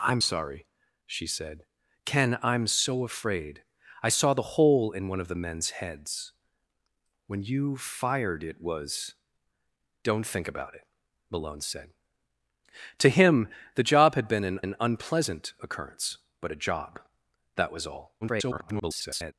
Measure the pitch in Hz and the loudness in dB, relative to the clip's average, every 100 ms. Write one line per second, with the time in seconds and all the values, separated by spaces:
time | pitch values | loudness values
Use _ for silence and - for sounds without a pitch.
0 | - 123 - 85 73 71 - _ _ _ | 2 0 0 -2 -4 -10 -16 _ _ _
1 | _ - 80 - 78 78 - _ _ _ | _ -10 -6 -6 -8 -12 -20 _ _ _
2 | - 143 127 123 120 120 110 - - 127 | -2 2 2 2 0 0 2 0 0 -2
3 | 120 - 113 92 76 73 _ _ - - | -4 -4 -2 -2 -4 -14 _ _ -20 -4
4 | 110 - 147 135 - - 151 139 110 95 | 0 2 4 2 0 6 8 8 2 -2
5 | 95 95 85 87 87 80 - - 90 73 | -4 -4 -4 -4 -4 -4 -6 -6 -10 -10
6 | 73 - - _ _ _ _ _ _ _ | -10 -10 -12 _ _ _ _ _ _ _
7 | _ _ - 101 101 135 143 135 - - | _ _ -10 -8 -4 -2 -2 -4 -8 -4
8 | 123 135 107 80 80 - 85 80 71 - | -2 0 -2 -4 -6 -6 -6 -4 -6 -8
9 | - - _ _ _ _ _ _ _ _ | -10 -16 _ _ _ _ _ _ _ _
10 | 120 107 104 98 80 73 69 - _ _ | 0 0 0 -4 -4 -6 -10 -14 _ _
11 | _ _ _ 87 78 73 - 71 76 _ | _ _ _ -6 -6 -8 -10 -10 -14 _
12 | _ _ _ _ _ _ _ - - _ | _ _ _ _ _ _ _ -20 -20 _
13 | 139 156 185 139 104 - - - 117 147 | 6 10 8 8 2 -6 -6 -2 4 8
14 | 156 147 107 110 95 95 95 98 117 113 | 8 6 2 0 2 -2 -4 0 0 0
15 | - 165 151 80 - - - - 73 - | 0 0 0 -4 -10 -14 -10 -8 -8 -8
16 | - - _ _ 87 78 - 82 71 - | -8 -8 _ _ -8 -4 -2 -2 -4 -14
17 | _ _ _ _ _ - 82 82 80 71 | _ _ _ _ _ -2 -2 -2 -8 -10
18 | - _ 110 113 127 - - 107 90 - | -14 _ -4 -2 -2 -4 -4 -4 -4 -6
19 | - - 82 | -8 -8 -8